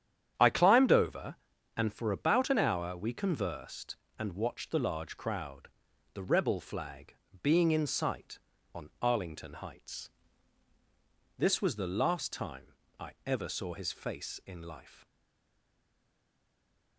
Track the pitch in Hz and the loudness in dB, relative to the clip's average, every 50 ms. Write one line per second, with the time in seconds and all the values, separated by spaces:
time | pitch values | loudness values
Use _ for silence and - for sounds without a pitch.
0 | _ _ _ _ _ _ _ - 123 120 - - 175 190 226 254 269 214 160 113 | _ _ _ _ _ _ _ 6 6 6 8 8 8 8 8 8 8 8 6 6
1 | 90 82 - 67 80 113 165 _ _ _ _ _ _ _ _ - 113 107 - - | 6 2 -2 -8 -8 -8 -10 _ _ _ _ _ _ _ _ 0 0 0 -2 -2
2 | 120 107 98 85 _ 160 190 247 254 - - 233 160 120 95 87 87 87 92 90 | 0 0 0 0 _ 2 2 2 2 2 2 2 2 2 2 0 -2 -4 -4 -4
3 | 95 117 127 - - 196 165 - 104 87 78 67 65 - - - - - - _ | -4 -4 -4 -2 0 0 0 2 0 0 -2 -4 -8 -12 -14 -14 -14 -16 -16 _
4 | _ _ _ - 110 104 85 92 110 120 - - - - - 156 123 95 82 78 | _ _ _ -6 -6 -6 -2 -2 -2 -2 -2 -6 -8 -2 -2 0 0 0 -2 -4
5 | 82 - - - - 117 107 92 78 71 67 65 - - _ _ _ _ _ _ | -6 -8 -12 -6 -4 -4 -4 -4 -6 -8 -10 -14 -18 -20 _ _ _ _ _ _
6 | _ _ _ 101 92 95 151 185 151 127 104 90 - - - 90 78 73 69 67 | _ _ _ -10 0 2 2 2 2 0 -2 -2 -4 -6 -8 -6 -6 -8 -12 -14
7 | 69 - - _ _ _ - 90 - 139 156 175 170 165 156 156 151 139 - - | -18 -20 -20 _ _ _ -20 -4 0 2 4 4 4 4 2 2 0 -2 -2 -2
8 | 165 135 82 - - _ - - _ _ _ _ _ _ - 87 76 - _ _ | -2 -2 -2 -4 -10 _ -20 -20 _ _ _ _ _ _ -12 -12 -12 -12 _ _
9 | - 120 123 110 92 82 78 76 - 76 73 - 98 82 76 87 _ - - - | 0 2 2 2 0 -4 -6 -10 -12 -12 -10 -10 -10 -12 -12 -14 _ -14 -12 -12
10 | - - _ _ _ _ _ _ _ _ _ _ _ _ _ _ _ _ _ _ | -14 -16 _ _ _ _ _ _ _ _ _ _ _ _ _ _ _ _ _ _
11 | _ _ _ _ _ _ _ - 135 190 - - 214 175 113 101 95 87 90 107 | _ _ _ _ _ _ _ 0 2 2 2 2 0 -2 0 0 -2 0 2 2
12 | 131 160 180 165 - - - - 104 82 67 65 69 73 _ _ _ _ _ - | 2 2 2 0 -4 -8 -6 -6 -6 -6 -8 -12 -16 -20 _ _ _ _ _ -12
13 | 85 76 - _ _ 135 135 110 90 80 - - 98 90 87 101 92 - - - | -12 -12 -12 _ _ -2 -2 -2 -2 -6 -6 -6 -6 -6 -6 -6 -6 -8 -8 -6
14 | - 123 92 71 - - - - _ - 90 85 82 85 78 67 - - - - | -8 -8 -8 -6 -10 -12 -12 -12 _ -12 -12 -10 -10 -10 -12 -14 -16 -20 -20 -20
15 | - _ _ _ _ _ _ _ _ _ _ _ _ _ _ _ _ _ _ _ | -20 _ _ _ _ _ _ _ _ _ _ _ _ _ _ _ _ _ _ _
16 | _ _ _ _ _ _ _ _ _ _ _ _ _ _ _ _ _ _ _ | _ _ _ _ _ _ _ _ _ _ _ _ _ _ _ _ _ _ _